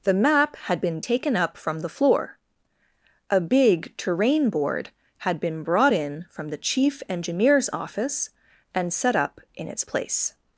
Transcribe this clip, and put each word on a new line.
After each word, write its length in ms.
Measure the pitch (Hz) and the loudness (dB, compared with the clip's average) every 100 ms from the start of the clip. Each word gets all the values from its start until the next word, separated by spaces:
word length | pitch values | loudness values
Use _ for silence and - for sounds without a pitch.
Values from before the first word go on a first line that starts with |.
The 100 | - | 2
map 420 | 190 262 302 294 | 2 4 4 2
had 260 | - - 180 | -2 -4 -2
been 200 | 175 160 | -2 -4
taken 380 | - 247 302 208 | -2 -2 0 0
up 200 | 170 - | -2 -4
from 240 | - 160 | -6 -4
the 80 | 160 | -6
floor, 500 | - 277 214 - - _ _ _ _ _ _ _ _ _ | 2 4 4 0 -14 _ _ _ _ _ _ _ _ _
a 100 | 196 | 0
big 560 | 170 262 254 170 - - | 4 4 6 4 -2 -8
terrain 520 | - 170 226 311 262 | -4 0 2 2 2
board 420 | 160 139 76 - _ _ _ | 0 -2 -2 -8 _ _ _
had 220 | 190 165 | -4 -2
been 220 | 170 160 | -4 -4
brought 300 | 160 180 277 | 0 2 4
in 360 | 190 147 147 175 | 2 -2 -8 -12
from 200 | - 151 | -10 -8
the 80 | 147 | -6
Chief 440 | - - 277 269 - | -4 2 0 0 -6
Engineer's 600 | 180 170 170 247 285 - | -4 -4 2 4 4 2
office 580 | 160 175 - 269 - - _ _ _ _ | -6 -6 -4 -4 -6 -8 _ _ _ _
and 180 | 185 175 | -4 -4
set 240 | - 254 180 | -2 0 0
up 240 | 143 - _ | -2 -6 _
in 140 | - 160 | -12 -10
its 160 | - | -8
place. 520 | - - - - - _ _ | -4 -4 -4 -6 -6 _ _